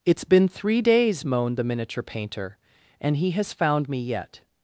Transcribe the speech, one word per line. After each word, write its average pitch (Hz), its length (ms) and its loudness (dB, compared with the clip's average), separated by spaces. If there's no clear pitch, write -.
"It's 170 180 2
been 185 240 6
three 220 340 -2
days," 226 440 2
moaned 123 320 0
the 120 80 -2
miniature 120 380 -4
painter, 104 560 -8
"and 147 180 0
he 180 140 0
has 202 200 -2
found 147 360 0
me 135 140 -4
yet." 113 380 -6